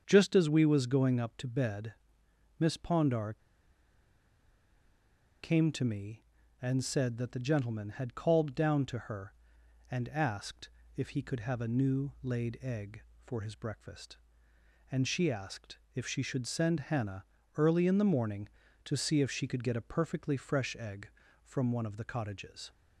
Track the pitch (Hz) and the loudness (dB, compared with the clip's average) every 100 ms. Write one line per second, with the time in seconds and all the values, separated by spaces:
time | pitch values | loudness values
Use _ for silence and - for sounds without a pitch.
0 | - 196 185 196 151 156 156 147 123 135 | 8 6 8 4 6 4 6 4 4 2
1 | 131 123 117 - 127 120 120 101 110 - | 4 2 -2 -6 -6 -2 -2 -4 -10 -14
2 | _ _ _ _ _ _ 160 - - 170 | _ _ _ _ _ _ 0 0 -2 2
3 | 151 120 107 110 _ _ _ _ _ _ | 2 0 -4 -10 _ _ _ _ _ _
4 | _ _ _ _ _ _ _ _ _ _ | _ _ _ _ _ _ _ _ _ _
5 | _ _ _ _ - 165 160 - 127 104 | _ _ _ _ 2 4 4 2 -2 -2
6 | 101 110 _ _ _ _ 127 131 123 151 | -8 -14 _ _ _ _ -2 0 0 0
7 | 123 117 123 131 123 156 120 110 104 - | 0 -2 -6 -4 2 2 2 -4 -6 -8
8 | 127 - - 165 156 127 156 147 131 123 | -8 -2 4 4 4 0 2 2 0 -4
9 | - 104 98 - - - - - - 127 | -8 -10 -10 -18 -20 -20 -20 -20 -8 -6
10 | 120 143 143 101 - - - - - - | -4 0 0 -2 -8 -14 -20 -20 -12 -6
11 | 131 147 - 127 107 120 117 120 135 135 | -4 -4 -4 -6 -4 -4 0 2 2 0
12 | 139 - 131 120 117 117 131 113 101 107 | -4 -6 -4 -2 -4 -4 -6 -6 -8 -14
13 | - - - 120 104 104 113 104 - 90 | -20 -20 -8 -6 -6 -8 -8 -8 -14 -16
14 | - - _ _ _ _ _ _ _ 131 | -18 -20 _ _ _ _ _ _ _ -2
15 | 127 - 170 110 95 - - - _ - | 0 2 0 0 -8 -14 -16 -20 _ -8
16 | - - 123 135 120 - 165 165 - 151 | -6 -4 -2 -4 -4 0 0 0 0 -2
17 | 107 95 - _ _ - 156 170 175 196 | -2 -8 -16 _ _ 2 4 6 4 4
18 | 208 143 110 101 104 - _ _ - 139 | 4 2 0 -4 -10 -14 _ _ -4 -2
19 | - 151 135 - 135 127 123 117 - - | 2 2 2 -2 -4 -2 -2 -4 -2 -2
20 | 160 - - 135 - 143 120 113 110 98 | -2 -2 -2 -4 0 -2 -2 -6 -10 -10
21 | 104 _ - _ _ - 123 120 110 101 | -16 _ -20 _ _ 0 0 0 -2 -6
22 | 117 123 104 101 - - - _ _ _ | -6 -6 -6 -8 -12 -14 -16 _ _ _